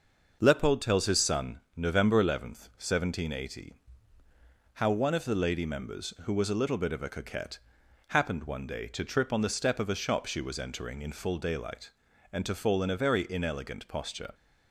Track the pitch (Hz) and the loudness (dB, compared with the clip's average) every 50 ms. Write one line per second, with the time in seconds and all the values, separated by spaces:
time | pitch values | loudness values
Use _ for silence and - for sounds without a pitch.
0 | _ _ _ _ _ _ _ _ 110 131 147 - - 147 139 - - 113 101 95 | _ _ _ _ _ _ _ _ 8 8 8 8 6 4 4 2 2 4 4 4
1 | - 104 92 - - - 82 71 65 64 60 - _ _ _ 85 85 85 82 98 | 4 4 2 2 2 2 0 0 -2 -4 -10 -12 _ _ _ -2 -2 2 4 6
2 | 98 107 113 110 98 82 73 65 64 60 - - - - - _ - - 95 87 | 6 6 6 6 4 4 2 -2 -4 -10 -12 -14 -20 -20 -18 _ -2 0 2 2
3 | 87 90 85 - 85 78 71 65 65 65 - - - - - _ _ - - - | 2 0 -2 -2 -4 -4 -4 -4 -6 -8 -10 -14 -14 -16 -18 _ _ -20 -20 -20
4 | _ _ - - - - _ - - - _ _ _ _ _ - 113 107 107 104 | _ _ -20 -20 -20 -20 _ -20 -20 -20 _ _ _ _ _ 0 2 2 4 4
5 | 131 143 165 165 - 127 110 95 87 87 87 85 85 78 73 69 65 - - - | 2 2 0 0 0 0 2 2 4 2 2 0 0 -2 -2 -4 -6 -8 -8 -8
6 | - - - - 87 - 104 101 101 101 101 107 131 143 139 95 90 80 78 69 | -8 -10 -12 -8 -4 0 2 2 2 2 2 0 0 0 0 0 0 -2 -2 -2
7 | 71 69 - - 67 - - 55 50 - - - - - - _ _ - - _ | -6 -6 -8 -8 -10 -6 -6 -6 -6 -6 -12 -16 -16 -20 -20 _ _ -20 -20 _
8 | _ _ - 151 - - 98 78 71 71 67 65 67 65 65 58 57 57 - - | _ _ 2 2 2 2 -4 -4 -4 -6 -6 -6 -6 -6 -6 -8 -8 -8 -6 -6
9 | - - - 135 127 - 120 110 107 101 - - - 127 123 - 107 95 98 - | -6 0 0 0 2 2 2 0 2 0 0 0 0 0 0 0 -2 -2 -2 -2
10 | - - 110 - - - - 80 65 64 67 - 65 64 - - 64 60 65 71 | 0 0 0 0 0 -4 -6 -4 -4 -4 -6 -6 -8 -8 -8 -8 -8 -8 -8 -8
11 | 73 76 76 - - 95 90 80 - 85 82 69 58 - - - - - _ _ | -8 -8 -8 -4 -2 -2 -2 -2 -2 -2 -2 -2 -4 -8 -10 -12 -16 -20 _ _
12 | _ _ _ _ _ _ - 92 95 - 98 - - 113 98 95 95 92 95 92 | _ _ _ _ _ _ -6 -4 -4 -4 -4 0 2 2 2 2 2 0 0 0
13 | 135 139 127 98 - - 90 90 85 82 73 69 65 - 60 50 - _ - 78 | 2 2 2 2 0 -2 -2 -2 -2 -2 -2 -4 -8 -10 -10 -12 -12 _ -8 -8
14 | 71 - - - - - - _ _ _ _ _ _ _ | -8 -8 -10 -10 -12 -12 -14 _ _ _ _ _ _ _